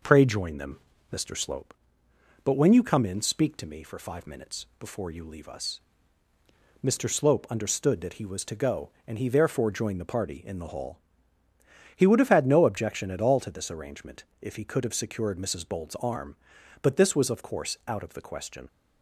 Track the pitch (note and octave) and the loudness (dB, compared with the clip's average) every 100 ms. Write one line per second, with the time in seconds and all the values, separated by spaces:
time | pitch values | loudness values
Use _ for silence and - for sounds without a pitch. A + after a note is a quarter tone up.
0 | - C#3+ C3 G#2 F2 D2 C#2 D2 _ _ | 8 8 8 2 -4 -6 -10 -12 _ _
1 | _ - - - - C2+ - - _ _ | _ -10 -8 -8 -6 -6 -10 -20 _ _
2 | _ _ _ _ - C#3 D#3+ B3 A#3 D3 | _ _ _ _ 0 4 8 8 6 2
3 | G#2+ G2 - - D#3 - D#2 D2+ D#2 E2+ | 2 -2 -4 0 -2 -2 -12 -12 -14 -14
4 | - E2+ D#2 C2+ - - - _ - - | -12 -12 -12 -16 -14 -14 -14 _ -14 -8
5 | F2+ E2 E2 D#2 - - - - _ _ | -8 -8 -12 -14 -16 -10 -10 -10 _ _
6 | _ _ _ _ _ _ _ _ C3 - | _ _ _ _ _ _ _ _ -2 -2
7 | - - D3 C3 - A2+ G#2 - D3 G2 | -4 2 2 2 -2 -6 -4 0 0 0
8 | F2 - G#2 F#2+ - G#2+ C3+ F2+ C#2 _ | -6 -10 -10 -8 -10 -2 -2 -2 -8 _
9 | - A2 C3 C3+ D#3+ - A2 F#2 A2 F#2+ | -12 -6 0 2 2 2 -2 0 -4 -4
10 | E2+ A#2+ F#2 C2+ - F#2 E2+ E2 C2 - | -4 -4 -4 -8 -10 -10 -8 -8 -10 -12
11 | _ _ _ _ _ _ _ - - _ | _ _ _ _ _ _ _ -20 -20 _
12 | F#3 A#3 C4 F#3 C3 D3+ C#3+ G2 A2 - | 6 6 6 6 6 6 6 4 -4 -4
13 | G2 F#2 A2+ C3+ A2 D#2 - D#2+ C#2+ C#2 | -6 0 2 2 0 -10 -10 -10 -12 -14
14 | C2+ - - _ G#2 - G#2 C3+ A#2+ - | -16 -18 -20 _ -12 -10 -4 -2 -2 -4
15 | A2+ - G#2+ F2+ F#2+ F2+ E2 F2 D#2 - | -6 -4 -4 -2 -6 -6 -6 -8 -6 -6
16 | B2 A2+ C#2 - _ - - - C#3+ - | -4 -4 -8 -16 _ -20 -20 0 0 4
17 | F#3+ D3 B2+ A2+ - F2 D2+ - - G#2+ | 4 4 0 -2 -6 -8 -6 -8 -6 -8
18 | - - - C#2+ - C2+ B1+ _ _ _ | -8 -14 -10 -12 -10 -14 -18 _ _ _